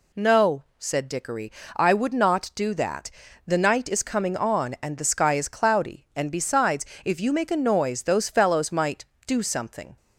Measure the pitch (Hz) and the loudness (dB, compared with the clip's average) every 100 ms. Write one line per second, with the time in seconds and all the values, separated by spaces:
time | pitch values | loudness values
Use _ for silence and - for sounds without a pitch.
0 | _ - 214 226 202 143 _ _ - 143 | _ -2 4 6 4 0 _ _ -4 -4
1 | 135 131 - 117 110 - - - 175 202 | -2 -8 -6 -8 -10 -14 -10 2 4 4
2 | 254 254 196 185 - - 208 175 107 69 | 2 2 2 2 -2 -6 -4 -2 -4 -4
3 | - - - - - 175 196 240 247 208 | -12 -20 -20 -20 -2 2 4 2 0 -4
4 | - 214 185 180 220 208 123 131 147 147 | -2 -4 -2 -2 0 0 -2 -6 -8 -4
5 | 151 - 156 143 143 - 220 220 165 - | -4 2 2 2 -2 0 2 2 0 -10
6 | _ 143 147 170 - 277 226 143 - - | _ -6 -4 -4 0 2 2 -2 -6 -8
7 | - 165 226 294 320 320 254 196 135 123 | -6 -2 0 -2 -2 0 2 2 0 -2
8 | - 196 208 - 196 165 156 170 151 - | 0 0 2 2 4 2 0 0 -2 -4
9 | - _ - 254 208 135 113 - 73 - | -16 _ -4 -2 -2 -4 -6 -12 -16 -20
10 | _ | _